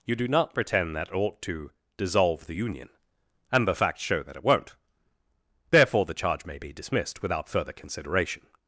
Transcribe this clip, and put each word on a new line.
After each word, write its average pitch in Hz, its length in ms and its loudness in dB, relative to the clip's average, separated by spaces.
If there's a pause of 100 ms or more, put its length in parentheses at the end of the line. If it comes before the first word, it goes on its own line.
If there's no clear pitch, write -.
You 120 100 0
do 120 120 -2
not 156 260 2
pretend 90 420 0
that 78 140 -4
it 95 60 -10
ought 98 280 0
to 78 280 -6 (260)
dissolve 90 500 2
the 85 80 -8
Union, 87 360 -6 (640)
and 120 160 4
the 90 80 2
facts - 260 0
show 78 220 0
that 71 140 -14
it 73 60 -14
won't; 113 320 0 (960)
therefore 120 340 6
the 90 80 -8
charge 82 320 -2
may 73 120 -10
be 71 160 -12
dismissed - 480 -4
without 87 280 -4
further 85 240 -2
consideration. - 720 -4 (240)